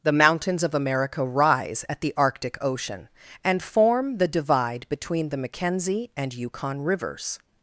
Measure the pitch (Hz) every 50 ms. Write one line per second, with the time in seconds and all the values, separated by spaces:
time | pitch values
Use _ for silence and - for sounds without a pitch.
0 | _ 156 147 151 151 156 165 160 - 190 180 165 170 160 151 143 139 135 131 131
1 | 135 135 - 160 135 127 123 139 147 156 139 131 - - 107 - - - 147 _
2 | - 147 - - 143 135 - - - 123 - - - 139 131 127 - - 104 92
3 | 87 - _ _ - - - - - 190 185 185 - - - 220 214 226 240 254
4 | 269 277 262 196 185 165 151 170 143 147 147 131 120 120 120 123 - _ 147 -
5 | - - 175 165 156 151 139 135 131 123 - - 180 175 180 185 170 185 190 220
6 | 240 - _ - 139 131 123 123 120 120 - - - 135 135 139 143 165 196 175
7 | - 78 71 - - - - - _ _ _ _